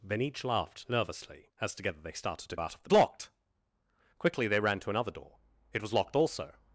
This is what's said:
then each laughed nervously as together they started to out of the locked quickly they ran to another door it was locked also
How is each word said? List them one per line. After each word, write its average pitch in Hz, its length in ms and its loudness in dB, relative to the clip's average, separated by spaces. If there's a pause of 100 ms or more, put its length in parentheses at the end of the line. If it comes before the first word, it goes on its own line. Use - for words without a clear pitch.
then 104 180 -2
each 139 220 -4
laughed 113 460 -2
nervously 104 600 -4 (100)
as 104 160 -4
together 92 260 -4
they 80 120 -10
started - 360 -6
to 87 100 -8
out 80 140 -6
of - 80 -20
the - 100 -20
locked - 380 4 (880)
quickly - 300 0
they 104 120 4
ran 101 200 2
to 107 100 -6
another 107 220 -2
door - 240 -16 (360)
it 107 100 -2
was 104 100 -6
locked 110 240 2
also 139 400 0 (180)